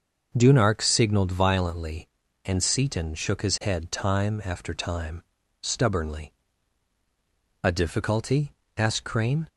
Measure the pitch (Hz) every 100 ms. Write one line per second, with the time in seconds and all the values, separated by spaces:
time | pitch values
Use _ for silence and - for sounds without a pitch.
0 | _ _ _ 120 123 139 104 110 - -
1 | 110 104 92 92 95 95 90 82 80 82
2 | - _ _ _ - 95 - - 135 92
3 | 80 80 - 104 98 - 107 90 87 -
4 | 101 98 104 107 101 87 - - - 85
5 | 80 85 _ _ _ _ - - 120 92
6 | 78 76 78 _ _ _ _ _ _ _
7 | _ _ _ _ _ _ 95 87 82 110
8 | - 110 - 127 147 _ _ - 110 -
9 | - 113 113 151 160